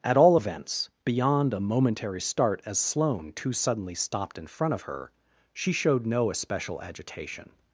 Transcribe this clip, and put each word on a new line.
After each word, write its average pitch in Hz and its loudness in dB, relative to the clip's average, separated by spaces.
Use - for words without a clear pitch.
At 123 4
all 170 10
events, 101 -2
beyond 135 2
a 98 -2
momentary 107 0
start 110 0
as 101 -4
Sloane 110 -2
too - -4
suddenly 107 -4
stopped - -6
in 82 -10
front 156 -2
of 92 -6
her, 67 -12
she - -4
showed 131 2
no 117 2
especial - -6
agitation. - -12